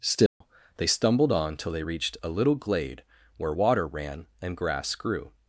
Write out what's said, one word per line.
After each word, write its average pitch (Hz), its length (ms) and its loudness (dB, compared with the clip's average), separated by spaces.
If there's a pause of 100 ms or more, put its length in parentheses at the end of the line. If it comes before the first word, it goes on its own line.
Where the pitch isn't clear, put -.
Still, - 460 2 (300)
they 82 100 0
stumbled 123 440 4
on 78 260 0
till - 140 -6
they 80 120 -2
reached 82 400 -4
a 85 80 -4
little 123 260 4
glade 85 460 -2 (340)
where 80 180 -2
water 98 360 2
ran 73 400 -8 (140)
and 90 160 -6
grass 73 380 -2
grew. 80 360 -4 (180)